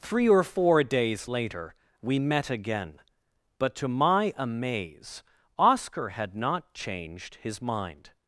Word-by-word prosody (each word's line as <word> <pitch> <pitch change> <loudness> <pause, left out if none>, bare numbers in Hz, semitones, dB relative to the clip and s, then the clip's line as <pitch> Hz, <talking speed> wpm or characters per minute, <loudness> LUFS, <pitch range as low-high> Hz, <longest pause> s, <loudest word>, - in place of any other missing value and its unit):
Three 235 +2 +1
or 195 -4 +8
four 175 -5 +4
days 120 -5 -1
later 110 -10 -5 0.3
we 130 +4 0
met 145 +1 0
again, 105 - -5 0.6
but 130 0 0
to 140 - -3
my 180 +11 +3
amaze 115 - -6 0.4
Oscar - - +3
had 105 -3 -7
not 145 +10 -3
changed 90 -4 -10
his 110 -1 -7
mind. 100 -11 -6
120 Hz, 130 wpm, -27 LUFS, 105-145 Hz, 0.6 s, or